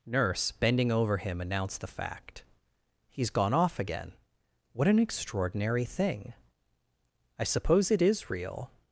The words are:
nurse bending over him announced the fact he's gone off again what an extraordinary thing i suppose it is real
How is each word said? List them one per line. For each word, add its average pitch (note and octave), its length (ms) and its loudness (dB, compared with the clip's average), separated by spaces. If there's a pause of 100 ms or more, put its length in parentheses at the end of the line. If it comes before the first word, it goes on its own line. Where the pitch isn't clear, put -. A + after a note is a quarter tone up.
nurse A#2 460 0
bending A#2+ 400 2
over A2+ 260 2
him F2+ 220 -4
announced F#2+ 400 -2
the - 80 -8
fact - 560 -10 (640)
he's B2 200 -4
gone G#2 240 0
off E3+ 280 0
again F2 320 -6 (580)
what B2+ 160 0
an G#3 100 6
extraordinary A2 880 -2
thing A#2+ 540 -4 (1040)
i A2+ 40 -2
suppose F3+ 460 2
it F#3+ 140 4
is G#3 260 0
real F#2+ 400 -6 (220)